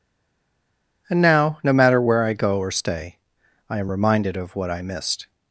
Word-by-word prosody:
"And 175 -3 0
now, 155 -2 +4
no 140 -1 +2
matter 130 -1 +6
where 115 -1 +2
I 110 - -1
go 100 -2 -1
or 95 0 -5
stay, 85 +1 -5 0.5
I 110 - -5
am 95 -1 -5
reminded 105 0 0
of 90 0 -9
what 95 -3 -5
I 85 +1 -6
missed. 95 0 -5
105 Hz, 175 wpm, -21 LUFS, 95-130 Hz, 0.5 s, matter